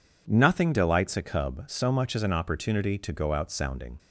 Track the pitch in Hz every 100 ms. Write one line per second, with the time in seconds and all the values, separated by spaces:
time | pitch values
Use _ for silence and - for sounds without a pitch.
0 | _ _ - 107 143 185 170 120 85 87
1 | 95 - - 82 69 67 - - 127 131
2 | 127 117 104 85 82 80 - 107 98 101
3 | - 78 76 76 80 - 71 67 62 60
4 | _